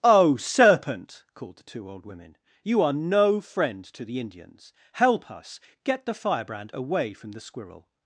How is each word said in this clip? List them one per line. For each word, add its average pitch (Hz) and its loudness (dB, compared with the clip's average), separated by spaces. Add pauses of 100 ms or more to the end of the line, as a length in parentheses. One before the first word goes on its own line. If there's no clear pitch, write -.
"Oh, 190 6
serpent," 151 2 (100)
called 92 -16
the - -20
two 104 -14
old 98 -16
women, 85 -18 (280)
"you 220 0
are 151 2
no 202 2
friend 117 -6
to - -16
the 117 -8
Indians. 87 -14 (200)
Help 247 0
us. - -18 (240)
Get 262 -6
the 220 -8
firebrand 110 -6
away 131 -4
from 104 -16
the 110 -14
squirrel." 87 -18 (180)